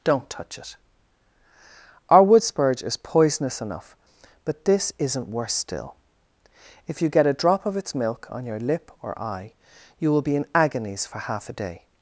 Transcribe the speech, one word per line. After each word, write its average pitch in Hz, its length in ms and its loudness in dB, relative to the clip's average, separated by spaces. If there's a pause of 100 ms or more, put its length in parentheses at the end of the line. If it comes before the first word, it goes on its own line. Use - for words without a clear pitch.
Don't 139 260 0
touch - 280 -14
it. - 180 -18 (1300)
Our 185 140 10
wood 220 200 8
spurge 135 420 0
is - 140 -6
poisonous 151 640 0
enough, 101 360 -10 (480)
but - 200 -6
this 196 340 2
isn't 131 300 -4
worse 113 260 -6
still; - 420 -8 (920)
if - 160 -6
you 160 60 2
get 151 180 4
a 139 80 2
drop 180 320 2
of 196 100 -4
its - 180 -8
milk 117 360 -4
on 127 160 -10
your 110 140 -6
lip 143 300 -4 (120)
or 113 180 -8
eye, 101 320 -10 (460)
you 156 120 0
will 151 120 2
be 143 140 -2
in 143 180 -2
agonies 117 500 -2
for - 140 -14
half 104 300 -8
a - 40 -14
day. 90 360 -10 (140)